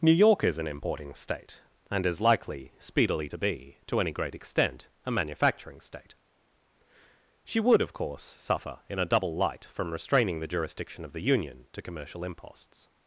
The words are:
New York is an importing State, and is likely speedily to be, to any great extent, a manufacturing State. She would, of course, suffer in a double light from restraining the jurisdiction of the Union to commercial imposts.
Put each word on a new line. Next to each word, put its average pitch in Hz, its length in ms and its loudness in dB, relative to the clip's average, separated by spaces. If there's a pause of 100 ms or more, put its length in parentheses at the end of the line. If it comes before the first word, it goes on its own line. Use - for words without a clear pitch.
New 160 80 8
York 196 320 6
is 87 140 2
an 80 80 -2
importing 73 480 -6
State, - 480 -8 (300)
and 95 160 2
is 85 120 2
likely 95 600 2
speedily 85 500 0
to 85 100 -8
be, 78 520 -4
to 117 120 0
any 85 120 0
great 78 240 -4
extent, 80 540 -2 (160)
a 127 40 -4
manufacturing 80 720 -2
State. - 340 -14 (1300)
She - 160 -2
would, 214 220 6
of 85 120 -2
course, 73 300 -6
suffer - 640 -4
in 95 120 -4
a 90 60 2
double 92 300 0
light 85 300 0
from 85 260 -6
restraining 90 480 2
the 80 60 -4
jurisdiction 85 580 -4
of 76 100 -10
the 82 80 -8
Union 85 500 0
to - 100 -12
commercial 85 420 -8
imposts. - 680 -12 (160)